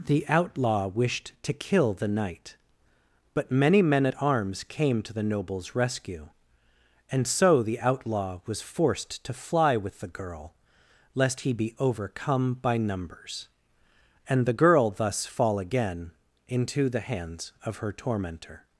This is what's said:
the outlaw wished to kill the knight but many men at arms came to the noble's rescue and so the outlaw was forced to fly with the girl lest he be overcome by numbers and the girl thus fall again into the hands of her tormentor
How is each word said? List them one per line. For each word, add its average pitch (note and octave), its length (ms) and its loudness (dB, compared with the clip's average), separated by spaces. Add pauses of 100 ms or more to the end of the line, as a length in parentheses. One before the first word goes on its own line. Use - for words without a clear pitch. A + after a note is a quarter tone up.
the D3 220 2
outlaw B2 600 2
wished A#2 460 -2 (100)
to C#3 100 -4
kill C#3+ 400 2
the G#2+ 140 -4
knight G#2 500 -4 (800)
but D3 160 -2
many D3 320 6
men C#3+ 240 4
at C3 160 -2
arms A2+ 420 0
came C3 380 0
to - 100 -12
the G#2+ 120 -4
noble's G2 520 -4
rescue G2 540 -4 (840)
and C3 160 2
so E3+ 340 6
the A2 200 -4
outlaw G#2+ 640 -2
was G#2+ 160 -6
forced - 640 -2
to B2+ 80 -8
fly D#3 420 2
with G2 240 -4
the G2+ 80 -10
girl E2 480 -12 (600)
lest C3 260 0
he C3+ 140 0
be A2 260 -2
overcome B2+ 760 0
by B2 240 0
numbers F#2+ 720 -4 (800)
and B2+ 160 2
the B2 80 0
girl D3 380 6
thus G2+ 360 -2
fall G#2+ 340 0
again F2+ 520 -4 (380)
into B2+ 400 0
the A#2 120 -2
hands E2+ 520 -8 (100)
of G#2+ 140 -6
her G#2 160 -6
tormentor F#2+ 720 -6 (140)